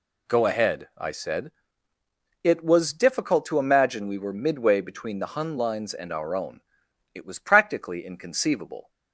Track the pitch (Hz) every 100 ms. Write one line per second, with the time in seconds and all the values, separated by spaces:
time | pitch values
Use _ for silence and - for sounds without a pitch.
0 | _ _ _ 120 110 113 110 73 - _
1 | 80 76 - 80 139 _ _ _ _ _
2 | _ _ _ _ 175 165 160 170 160 -
3 | 254 254 - 165 - 151 135 139 131 120
4 | 101 101 101 98 147 147 113 101 90 -
5 | 117 101 92 147 160 143 117 110 104 -
6 | 87 80 78 95 76 62 _ _ _ _
7 | _ - 85 90 - 208 208 123 - 87
8 | 90 90 87 80 151 123 82 58 _ _
9 | _